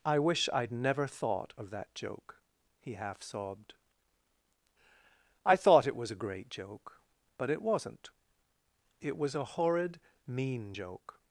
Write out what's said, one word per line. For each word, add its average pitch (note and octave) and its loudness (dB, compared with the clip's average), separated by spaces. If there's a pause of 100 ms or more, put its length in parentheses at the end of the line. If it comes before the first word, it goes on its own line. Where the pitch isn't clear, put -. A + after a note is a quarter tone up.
"I D3+ 4
wish E3 2
I'd A#2+ -2
never C3+ 0
thought - -4
of G2 -12
that G#2 -10
joke," - -10 (420)
he B2+ -10
half G2 -8
sobbed. G2+ -10 (1700)
"I F#3 8
thought D3+ 8
it C#3 0
was A#2 -6
a A2 -4
great F#2+ -6
joke, - -14 (360)
but B2+ -2
it D3+ 0
wasn't. G3 -2 (920)
It C#3+ -4
was C#3+ -2
a C#3 -2
horrid, E3+ 0 (280)
mean B2 -4
joke. F#2 -12 (100)